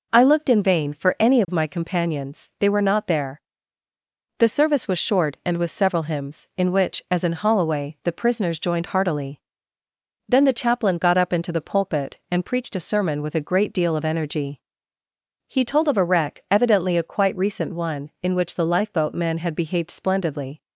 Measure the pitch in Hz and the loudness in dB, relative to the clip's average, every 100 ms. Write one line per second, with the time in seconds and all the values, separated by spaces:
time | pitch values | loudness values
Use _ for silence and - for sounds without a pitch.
0 | _ 233 262 302 - 214 190 175 147 147 | _ 4 6 4 4 2 4 2 0 0
1 | 185 - 233 262 180 170 156 175 165 180 | -2 2 4 4 2 0 -2 -4 -4 -2
2 | 170 151 135 151 - _ 202 208 202 208 | -2 -4 -6 -12 -20 _ 0 2 2 0
3 | - 156 135 139 _ _ _ _ _ _ | 0 -2 -2 -10 _ _ _ _ _ _
4 | _ _ _ _ 226 - 294 202 - 185 | _ _ _ _ 2 4 2 2 0 -2
5 | - 190 156 - 175 170 170 - 190 175 | 0 0 0 -2 -4 -2 -2 0 0 0
6 | 151 147 139 - - - 180 190 185 - | -2 -6 -6 -12 -12 -2 0 2 0 -4
7 | _ 180 175 165 214 220 160 151 143 - | _ -2 0 0 0 2 0 -2 -4 -4
8 | 180 - 233 240 180 160 175 170 170 190 | -6 -2 -2 0 -2 -2 -2 -2 0 0
9 | 190 147 139 139 _ _ _ _ _ _ | 0 -2 -6 -10 _ _ _ _ _ _
10 | _ _ - 247 285 240 240 240 208 175 | _ _ 0 4 4 2 -2 0 0 2
11 | 175 180 180 170 170 165 - 202 196 151 | 2 2 2 -2 -2 -4 -2 -2 0 -2
12 | 139 - _ 180 - 254 - 185 - 208 | -4 -12 _ -4 -2 -4 -4 -8 -2 0
13 | 185 147 147 160 147 185 208 - 175 156 | 0 -2 -2 -4 0 0 0 0 0 0
14 | 156 160 151 156 143 139 _ _ _ _ | -2 -2 -2 -4 -6 -8 _ _ _ _
15 | _ _ _ _ _ 262 247 294 320 214 | _ _ _ _ _ -2 0 2 2 0
16 | 175 180 147 - _ 208 233 202 180 175 | 2 2 0 -6 _ 0 4 2 2 -2
17 | 165 - 196 - 202 - 147 160 165 147 | -2 0 0 0 -4 -2 -6 -4 -6 -6
18 | 147 _ 180 180 175 - 165 175 214 170 | -10 _ -2 -2 -2 -2 0 0 0 -2
19 | 151 170 170 165 170 156 160 180 160 - | -2 -2 -4 -2 -4 -4 -2 -2 -4 -4
20 | 190 190 175 147 131 151 _ | -2 0 -2 -4 -8 -12 _